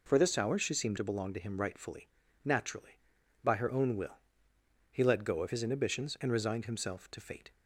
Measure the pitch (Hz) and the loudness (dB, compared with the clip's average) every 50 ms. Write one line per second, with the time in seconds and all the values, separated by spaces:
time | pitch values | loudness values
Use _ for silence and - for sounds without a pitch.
0 | _ - 143 139 175 - - - 101 110 110 101 - - 156 - - 113 101 95 | _ 4 6 6 6 4 4 0 2 2 0 0 0 -2 -2 -2 0 -2 -2 -2
1 | 107 110 101 101 95 98 92 95 87 101 98 95 101 95 - - - - 80 85 | -2 -2 -2 -2 -4 -4 -6 -6 -6 -6 -4 -2 -2 -2 -4 -8 -12 -12 -12 -12
2 | - _ _ _ _ _ _ _ _ 139 143 117 - - - - - - - _ | -16 _ _ _ _ _ _ _ _ 0 0 0 0 -4 -10 -10 -14 -18 -20 _
3 | _ _ _ _ _ _ _ _ - 127 113 101 123 - 127 131 135 127 117 98 | _ _ _ _ _ _ _ _ 2 2 2 2 0 -2 0 0 0 2 0 -2
4 | 90 - - _ _ _ _ _ _ _ _ _ _ _ _ _ _ _ _ - | -4 -6 -8 _ _ _ _ _ _ _ _ _ _ _ _ _ _ _ _ 4
5 | 127 127 120 101 104 110 90 80 87 - 120 117 117 113 131 139 127 104 - - | 6 6 4 4 2 -2 0 0 -2 -2 -2 -2 0 -2 0 0 0 0 0 -2
6 | 131 151 - - - 127 117 113 107 110 110 117 110 120 113 107 - 98 92 92 | -4 -6 -6 -4 0 0 2 2 2 0 -2 -2 -4 -4 -6 -4 -4 -6 -6 -8
7 | - - - - - - - - - - _ _ _ | -12 -16 -16 -16 -12 -12 -14 -14 -14 -20 _ _ _